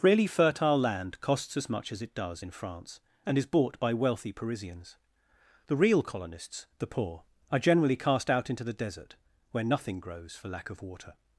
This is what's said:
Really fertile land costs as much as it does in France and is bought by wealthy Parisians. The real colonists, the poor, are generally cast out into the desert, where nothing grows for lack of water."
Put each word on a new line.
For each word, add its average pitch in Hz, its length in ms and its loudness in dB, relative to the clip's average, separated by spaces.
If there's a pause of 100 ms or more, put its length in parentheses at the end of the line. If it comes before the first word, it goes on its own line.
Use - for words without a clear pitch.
Really 208 240 6
fertile 156 540 4
land 95 420 -2
costs - 340 -2
as 139 140 -4
much 107 220 -4
as 107 100 -8
it 117 140 -12
does 87 280 -6
in 90 100 -10
France - 500 -12 (240)
and 139 100 0
is 135 120 2
bought 135 320 2
by 117 140 2
wealthy 117 380 0
Parisians. 98 680 -10 (720)
The 147 80 0
real 190 260 6
colonists, - 640 -10 (120)
the - 80 -4
poor, 87 360 -6 (300)
are 135 80 0
generally 160 360 4
cast 135 320 0
out 127 220 0
into 120 140 -6
the 117 80 -4
desert, - 420 -10 (380)
where 113 120 -2
nothing 113 360 -2
grows 85 340 -12
for - 140 -14
lack 90 200 -8
of 98 140 -12
water." 90 320 -16 (240)